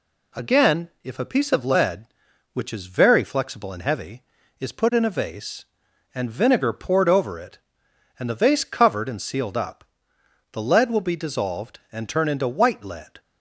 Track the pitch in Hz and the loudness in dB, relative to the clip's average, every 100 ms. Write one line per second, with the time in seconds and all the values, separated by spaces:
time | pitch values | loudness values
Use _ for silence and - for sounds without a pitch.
0 | _ _ _ - 120 262 220 156 170 _ | _ _ _ -12 0 4 4 2 -4 _
1 | 131 120 123 262 285 143 123 156 104 90 | -12 -8 -2 -2 0 0 2 2 2 -2
2 | 113 _ _ _ _ 127 113 107 92 92 | -14 _ _ _ _ -8 -6 -10 -8 4
3 | 202 208 - 135 127 107 98 90 139 147 | 6 6 2 -4 -4 -8 -10 -6 -4 -4
4 | 85 117 _ _ _ _ 131 - 233 240 | -6 -16 _ _ _ _ -10 -2 0 2
5 | 226 160 92 87 - - - _ _ _ | 0 -2 -6 -8 -14 -16 -20 _ _ _
6 | _ 131 123 117 240 269 127 110 - 190 | _ -8 -6 0 2 4 2 -2 0 2
7 | 170 190 123 85 90 - _ _ _ _ | 4 2 2 -10 -14 -20 _ _ _ _
8 | _ _ 123 117 247 294 - - 233 104 | _ _ -6 2 2 2 -4 4 4 4
9 | 113 104 - 135 113 113 87 - _ _ | -6 -8 -6 -4 -2 -4 -6 -10 _ _
10 | _ _ _ _ _ 113 110 185 247 226 | _ _ _ _ _ -8 2 4 4 -2
11 | 180 170 156 131 98 90 92 - _ 110 | -2 -4 -4 -4 -4 -6 -10 -16 _ -10
12 | 110 156 156 143 131 139 247 - 98 82 | -4 -2 -2 -2 -2 2 0 0 -10 -12
13 | - - _ _ | -14 -20 _ _